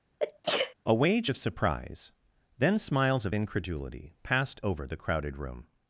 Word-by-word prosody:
A 110 Hz, -, +7 dB
wage 195 Hz, -, +4 dB
of -, -, 0 dB
surprise, -, -, -2 dB, 0.5 s
then 200 Hz, +3 st, +5 dB
smiles 135 Hz, -, +3 dB
of 100 Hz, -, -2 dB
incredulity 85 Hz, -, -5 dB
passed 130 Hz, +1 st, +1 dB
over 90 Hz, -9 st, -3 dB
the -, -, -7 dB
crowded 75 Hz, -3 st, -3 dB
room. 65 Hz, -4 st, -10 dB
105 Hz, 130 wpm, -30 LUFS, -, 0.5 s, A